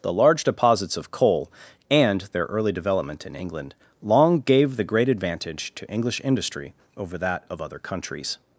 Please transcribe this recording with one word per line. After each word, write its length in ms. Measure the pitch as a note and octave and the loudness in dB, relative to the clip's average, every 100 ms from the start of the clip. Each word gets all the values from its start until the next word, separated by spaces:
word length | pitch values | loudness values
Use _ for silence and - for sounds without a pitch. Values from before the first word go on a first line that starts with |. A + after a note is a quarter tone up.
The 100 | F#2+ | -2
large 320 | F2+ C#3 D#3+ | 4 4 4
deposits 540 | - - A#2+ G#2+ F#2+ - | 0 4 4 4 0 -6
of 140 | - | -10
coal 380 | - B2 E2 C#2+ - - _ _ | 2 4 4 -2 -16 -20 _ _
and 320 | D3 A#2+ F#2+ G2 | 4 4 0 -4
their 120 | F2+ | -4
early 260 | E2+ G#2+ G#2+ | -2 -2 -2
development 540 | F2+ F2+ F#2+ C#2 D2 | -2 -2 -2 -4 -10
in 100 | - | -14
England 400 | C#2+ F2+ D#2+ C#2 _ _ _ | -12 -10 -10 -12 _ _ _
long 400 | G#2 A#2 D#3+ E3+ | 2 6 6 4
gave 340 | B2+ C3 C#3+ | 4 4 4
the 80 | B2 | 0
great 240 | F#2+ A2 B2 | 0 2 2
advantage 680 | A2+ F2+ E2+ F2 D#2 - | 0 -2 -4 -8 -10 -12
to 140 | - - | -14 -8
English 300 | G#2+ A#2+ - | -4 -4 -4
industry 500 | C3+ B2 - - C#2 _ _ - | -2 -2 -2 -8 -12 _ _ -12
over 200 | F#2 F2 | -10 -4
that 280 | F2+ F2+ _ | -4 -4 _
of 120 | E2+ | -10
other 160 | D2+ D2 | -10 -12
countries. 640 | - F#2 - D2 C#2 - _ | -10 -10 -8 -10 -10 -12 _